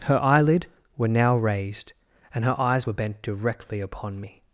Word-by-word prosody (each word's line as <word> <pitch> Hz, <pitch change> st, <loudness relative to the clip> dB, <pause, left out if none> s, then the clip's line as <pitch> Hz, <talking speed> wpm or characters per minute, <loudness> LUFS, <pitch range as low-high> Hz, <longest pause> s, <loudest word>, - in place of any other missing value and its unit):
Her 140 Hz, -2 st, +4 dB
eyelid 150 Hz, +5 st, +5 dB, 0.3 s
were 115 Hz, -, +1 dB
now 120 Hz, +2 st, +4 dB
raised, 100 Hz, -3 st, -3 dB, 0.4 s
and 120 Hz, -1 st, -2 dB
her 130 Hz, 0 st, +2 dB
eyes 125 Hz, 0 st, +1 dB
were 115 Hz, -, -3 dB
bent 105 Hz, 0 st, -6 dB
directly 110 Hz, -1 st, -5 dB
upon 100 Hz, +1 st, -9 dB
me. 100 Hz, 0 st, -15 dB
115 Hz, 170 wpm, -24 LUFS, 105-125 Hz, 0.4 s, eyelid